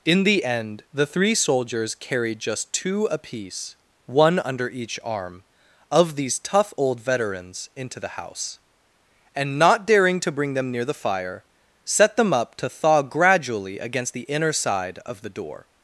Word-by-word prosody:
In 175 +4 +4
the 200 -1 +4
end 115 -4 -4
the 145 +1 +1
three 195 +9 +2
soldiers 120 - +1
carried 115 -5 -3
just 115 - -4
two 200 +3 -1
apiece, 125 - -7 0.3
one 155 +7 +5
under 130 -5 -4
each 120 -4 -8
arm, 95 -5 -8 0.5
of 160 +1 +4
these 135 -4 -1
tough 205 +1 +1
old 130 -3 0
veterans 100 -7 -4
into 130 -2 -10
the - - -8
house, - - -8 0.8
and 140 0 -3
not 170 +4 +6
daring 185 -4 +5
to 175 - -1
bring 145 -2 -3
them 130 -1 -2
near 120 -1 -3
the 150 - -3
fire, 95 -10 -5 0.4
set 210 +1 +5
them 230 -7 +3
up - - -1
to 130 - -5
thaw 155 +3 +4
gradually 130 - +2
against 125 +1 -4
the 125 - -8
inner 150 +4 -1
side 95 -6 -2
of - - -11
the - - -11
door. - - -12
135 Hz, 165 wpm, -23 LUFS, 115-165 Hz, 0.8 s, not